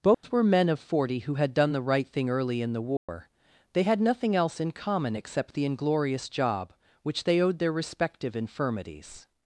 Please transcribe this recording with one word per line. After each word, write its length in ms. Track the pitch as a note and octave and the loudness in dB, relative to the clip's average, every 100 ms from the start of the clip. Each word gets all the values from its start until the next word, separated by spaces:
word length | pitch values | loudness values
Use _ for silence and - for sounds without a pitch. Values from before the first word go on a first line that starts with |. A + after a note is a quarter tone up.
Both 280 | F#3+ A#3 - | 4 4 2
were 120 | A#3+ | 2
men 240 | A3 F#3 F3 | 4 4 4
of 120 | D3+ | 0
forty 400 | - D#3+ C3 B2+ | 0 0 0 -2
who 160 | C3 | -2
had 180 | C#3+ C#3+ | 0 0
done 200 | C3 D3 | 2 2
the 80 | C#3+ | 0
right 260 | B2+ C3+ C3 | 0 0 0
thing 200 | D3 B2+ | -2 0
early 360 | C3 B2+ A#2+ | 0 0 -2
in 100 | A#2 | -2
the 80 | A#2 | -2
war; 480 | A#2 C#3 - E2+ - _ _ _ _ | -2 -4 -6 -12 -14 _ _ _ _
they 100 | F3+ | 0
had 180 | F#3 G#3+ | 2 2
nothing 340 | A3 B3 A3+ | 2 0 0
else 240 | F#3+ E3 - | 2 0 0
in 120 | D#3+ | -4
common 440 | - - G3 C3+ | -4 -4 -2 -2
except 380 | A2 - - - | -4 -4 -6 -4
the 120 | - | -2
inglorious 600 | C#3+ C#3 D3 D3+ C#3+ C3 - | -2 -2 0 0 0 -4 -6
job 460 | - B2+ G2+ F2+ _ _ _ | -2 -2 -2 -6 _ _ _
which 200 | D3 - | -6 -2
they 160 | - F3 | 0 2
owed 200 | F3+ E3+ | 2 2
their 120 | E3 | -2
respective 640 | D#3+ D#3+ - E3 _ C3 | -2 -6 -4 -4 _ -6
infirmities. 920 | A2+ A2 - C3+ A2 E2+ D2+ - - - _ | -4 -6 -2 -2 -2 -8 -14 -16 -20 -20 _